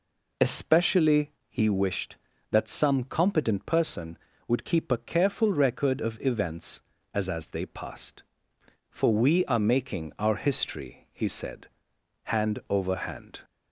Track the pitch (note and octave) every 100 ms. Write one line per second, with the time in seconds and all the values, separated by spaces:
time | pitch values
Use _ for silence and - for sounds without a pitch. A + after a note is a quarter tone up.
0 | _ _ _ _ C3 - - D#3+ F3 F#3
1 | D#3 D3+ D3 _ _ - A2 F#2+ F#2+ -
2 | - - _ _ _ A2 - - D3 C3+
3 | B2+ - F#3+ F3 B2 G2+ - E3 D#3+ -
4 | E2 E2 _ _ - A#2+ - E3 - B2
5 | - E3+ G3 - G#3+ D#3+ C3 - C#3 C3
6 | A#2 A2+ C3+ A2+ F2 E2 - - _ _
7 | _ G2+ F#2 E2 - E2 F#2 - - -
8 | - - _ _ _ _ _ _ _ -
9 | B2+ G#2+ B2+ F3 - A#2 G#2+ C3 C3 F2+
10 | D#2 - G#2+ G#2 C#3+ C3+ - D#2+ C2 -
11 | _ - G#2 - C#2+ A#1 - _ _ _
12 | _ _ - A2 G#2+ G#2 _ G2+ F#2 F#2
13 | - C2 G#2+ - - _ _